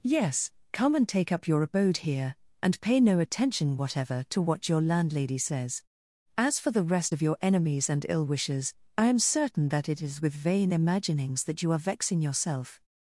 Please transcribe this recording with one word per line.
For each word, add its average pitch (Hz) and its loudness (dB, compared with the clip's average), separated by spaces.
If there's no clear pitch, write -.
Yes, 247 0
come 285 2
and 262 4
take 185 0
up 175 -2
your 156 4
abode 185 2
here, 135 -2
and - 0
pay 247 2
no 208 6
attention 165 0
whatever 131 -4
to 196 0
what 165 -2
your 160 2
landlady 151 0
says. 127 -4
As 262 0
for 294 -2
the 220 2
rest 170 0
of 151 -4
your 156 2
enemies 165 2
and 143 0
ill 160 0
wishers, 139 -4
I 220 4
am 247 4
certain 220 0
that 147 -2
it 151 -4
is 147 -6
with 156 0
vain 180 0
imaginings 165 0
that 160 -6
you 165 0
are 160 0
vexing 180 -2
yourself.... 135 -4